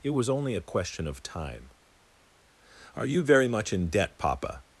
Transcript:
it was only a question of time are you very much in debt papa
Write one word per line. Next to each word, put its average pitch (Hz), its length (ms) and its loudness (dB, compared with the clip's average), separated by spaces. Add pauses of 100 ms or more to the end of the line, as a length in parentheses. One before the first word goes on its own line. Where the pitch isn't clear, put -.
it 139 80 0
was 127 180 2
only 135 260 0
a 87 60 -2
question - 460 -4
of 69 160 -8
time 64 480 -10 (1200)
are - 100 -4
you 156 180 0
very 135 240 6
much 117 240 -2
in 90 180 0
debt 92 280 0
papa - 460 -2 (160)